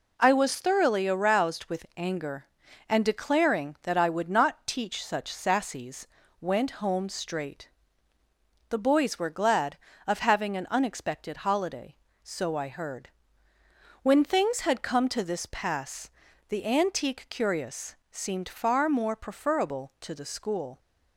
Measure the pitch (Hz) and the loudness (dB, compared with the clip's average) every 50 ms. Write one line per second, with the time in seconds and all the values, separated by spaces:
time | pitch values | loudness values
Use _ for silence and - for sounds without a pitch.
0 | _ _ _ _ 233 262 269 269 269 262 - - - 359 381 403 359 262 214 196 | _ _ _ _ 6 8 8 8 4 2 0 -2 0 2 4 4 4 4 4 2
1 | 190 190 190 185 202 214 220 208 175 165 165 - - _ 170 165 - _ _ - | 2 0 0 2 4 4 4 4 4 2 -2 -8 -8 _ -8 -8 -8 _ _ -6
2 | 175 185 185 180 160 147 139 143 - _ _ _ _ - - - _ - 220 220 | -4 -4 -4 -4 -6 -8 -8 -10 -12 _ _ _ _ -20 -20 -20 _ 0 2 2
3 | 214 214 208 - - - 285 311 339 311 226 170 143 147 151 _ - 180 180 180 | 2 2 -2 -2 -2 0 2 4 4 4 2 0 -2 -6 -10 _ -4 0 2 4
4 | 170 170 160 170 170 165 190 220 262 302 - _ _ - - 262 233 180 - - | 4 4 2 -2 -4 2 4 4 4 4 0 _ _ -8 -6 -6 -6 -6 -8 -10
5 | - - 175 139 - - - - - 196 185 208 202 - - 139 120 123 135 - | -8 -6 -6 -6 -6 -8 -12 -4 0 0 0 0 0 -6 -12 -12 -12 -12 -14 -16
6 | - _ _ _ _ _ _ _ - 180 190 208 262 - - - 208 202 185 185 | -18 _ _ _ _ _ _ _ -2 0 0 0 0 -2 -4 -4 -2 -2 -2 -2
7 | 190 196 - - - - 170 156 147 139 - _ - _ _ _ _ _ _ _ | -2 -6 -8 -10 -10 -6 -6 -6 -6 -6 -12 _ -20 _ _ _ _ _ _ _
8 | _ _ _ _ _ _ _ _ _ _ _ _ _ _ 233 226 202 262 285 311 | _ _ _ _ _ _ _ _ _ _ _ _ _ _ -6 -2 2 4 4 4
9 | 285 220 - - 175 160 156 - 202 226 226 180 147 143 - _ _ - - _ | 2 0 -2 -4 -6 -6 -4 0 2 2 2 2 0 -2 -6 _ _ -20 -20 _
10 | - - 208 - - 233 214 202 214 202 202 185 180 - - 262 269 226 - - | -4 -4 -2 0 4 4 4 4 2 -4 -4 -6 -4 -2 0 0 0 0 -4 -6
11 | - 175 151 _ - 160 151 - - 202 202 208 190 165 147 120 117 - _ _ | -6 -6 -6 _ -8 -12 -12 -4 0 0 0 0 0 -4 -8 -10 -14 -18 _ _
12 | _ _ _ _ _ - - - 190 170 156 151 139 135 123 170 165 147 131 117 | _ _ _ _ _ -16 -6 -4 -4 -2 -2 -4 -4 -6 -8 -8 -8 -8 -8 -10
13 | - - _ _ _ _ _ _ _ _ _ _ _ _ _ _ _ - - _ | -12 -18 _ _ _ _ _ _ _ _ _ _ _ _ _ _ _ -20 -20 _
14 | _ 269 277 294 294 - - 381 392 440 494 - - 339 262 - - - 233 247 | _ 6 6 6 6 4 2 2 2 2 0 0 0 0 0 0 -2 0 2 2
15 | 254 254 - 247 190 165 175 170 - - - - - 185 160 139 135 - - - | 2 2 -2 -4 -2 -2 -4 -6 -6 -10 -10 -6 -4 -2 -2 -2 -4 -8 -12 -14
16 | - - _ _ _ _ _ _ _ _ 208 202 - 214 240 294 349 392 - - | -16 -18 _ _ _ _ _ _ _ _ -6 -4 -2 0 2 2 2 2 0 -2
17 | 302 269 254 - - _ - - 233 208 185 156 131 113 - - - - - _ | -4 -4 -4 -6 -12 _ -4 -2 0 0 0 -2 -4 -6 -10 -12 -14 -14 -16 _
18 | _ _ - - - 208 190 185 180 - - - - 226 240 269 294 311 294 247 | _ _ -12 -10 -6 -4 -4 -4 -6 -8 -10 -2 0 0 2 2 2 2 2 2
19 | 220 220 220 _ - - 202 - - 285 311 311 208 147 139 135 135 - _ _ | 0 -2 -4 _ -10 -14 -14 -4 -2 0 2 2 0 -2 -4 -8 -8 -12 _ _
20 | - - 160 143 143 - - - - 214 214 185 147 127 131 _ _ _ _ _ | -12 -12 -10 -10 -10 -12 -12 -8 -4 -4 -4 -4 -4 -8 -12 _ _ _ _ _
21 | _ _ _ | _ _ _